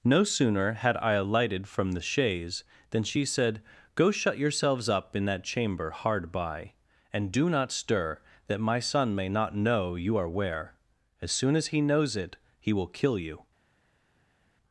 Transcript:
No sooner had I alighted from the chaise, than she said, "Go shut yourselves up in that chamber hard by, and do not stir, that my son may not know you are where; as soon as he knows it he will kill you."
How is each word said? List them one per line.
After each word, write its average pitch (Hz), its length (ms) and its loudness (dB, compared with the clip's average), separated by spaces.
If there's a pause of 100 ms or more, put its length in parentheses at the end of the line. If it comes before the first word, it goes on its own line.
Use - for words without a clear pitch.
No 143 200 6
sooner 107 500 2
had 110 240 0
I 110 160 2
alighted 101 540 0
from 95 240 0
the 90 100 -2
chaise, 90 640 -2 (260)
than 113 140 0
she 143 200 -2
said, 117 380 -2 (320)
"Go 170 160 4
shut 202 300 -2
yourselves 139 500 0
up 95 260 -2
in 101 100 0
that 98 180 -2
chamber 90 480 -2
hard 95 400 -2
by, 85 420 -6 (400)
and 104 180 -2
do 139 200 2
not 135 200 0
stir, 82 480 -2 (280)
that 101 120 -2
my 113 200 0
son 123 340 0
may 95 160 -2
not 104 260 0
know 104 380 2
you 92 240 0
are 90 100 0
where; 85 480 -4 (460)
as 87 100 -6
soon 135 240 2
as 156 120 0
he 151 140 0
knows 147 340 2
it 92 220 -6 (220)
he 107 140 0
will 95 140 2
kill 127 320 0
you." 78 260 -10 (1300)